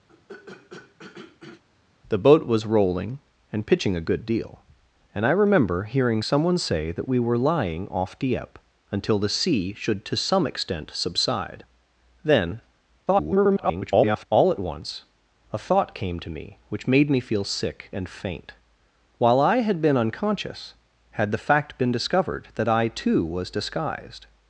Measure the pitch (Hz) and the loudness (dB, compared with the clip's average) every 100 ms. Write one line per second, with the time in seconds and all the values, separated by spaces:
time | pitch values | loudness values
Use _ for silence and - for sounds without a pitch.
0 | _ _ _ - - - _ - - _ | _ _ _ -20 -18 -20 _ -20 -20 _
1 | - - - _ - - _ _ _ _ | -20 -18 -20 _ -20 -20 _ _ _ _
2 | - 104 127 156 - 110 107 110 95 90 | -6 4 8 6 6 0 2 2 2 0
3 | 95 135 _ _ _ 107 - 180 110 87 | -6 -10 _ _ _ -8 0 2 2 0
4 | 82 82 113 113 64 - _ _ _ _ | 0 -2 0 -4 -4 -14 _ _ _ _
5 | _ 101 117 180 202 196 98 87 104 135 | _ -2 0 2 4 4 2 0 -2 0
6 | 123 110 - 143 170 180 - 85 80 85 | 2 0 0 0 2 0 0 -2 -2 -6
7 | - 123 117 120 135 170 95 80 98 92 | -2 0 2 0 0 0 -2 -4 -6 -4
8 | 95 - 135 92 - - _ _ _ 101 | -4 -4 -4 -2 -6 -18 _ _ _ -4
9 | - 104 101 - 196 123 90 104 - 101 | 0 0 0 -2 0 0 -2 -6 -4 -4
10 | - 113 - 190 151 - - 85 73 - | -4 -6 0 0 0 -4 -6 -6 -6 -8
11 | 90 87 - 110 85 - - _ _ _ | -4 -2 -2 -2 -6 -12 -20 _ _ _
12 | _ _ 151 135 85 113 _ _ _ _ | _ _ 4 4 4 -4 _ _ _ _
13 | - 196 - 135 202 98 - 85 95 98 | 0 2 2 2 4 2 0 -4 2 4
14 | 107 107 - 110 175 160 90 73 - - | 4 0 2 4 4 2 -4 -6 -10 -14
15 | _ _ _ _ _ - - 98 - - | _ _ _ _ _ -10 0 0 0 -6
16 | 92 85 85 76 - - _ 104 - 135 | -6 -6 -8 -12 -12 -18 _ -6 2 4
17 | 147 131 - 104 101 - 87 - - 98 | 4 2 0 -2 -2 -4 -6 -8 -10 -8
18 | 92 - 98 82 - - _ _ _ _ | -8 -6 -6 -6 -12 -20 _ _ _ _
19 | _ _ 117 127 156 247 220 180 156 135 | _ _ 4 4 4 2 0 2 2 4
20 | 113 - 208 208 - - - - _ _ | 2 0 -4 -2 -6 -12 -16 -20 _ _
21 | _ - 104 131 - 147 147 - 123 120 | _ -4 -2 -2 2 2 2 -2 0 0
22 | - 180 175 71 - - 110 113 113 - | 0 0 0 -6 -8 -2 2 2 0 -2
23 | 233 196 82 87 90 104 - 160 151 - | 0 2 0 -4 -4 -6 -6 -6 -6 -8
24 | - - - _ | -12 -20 -20 _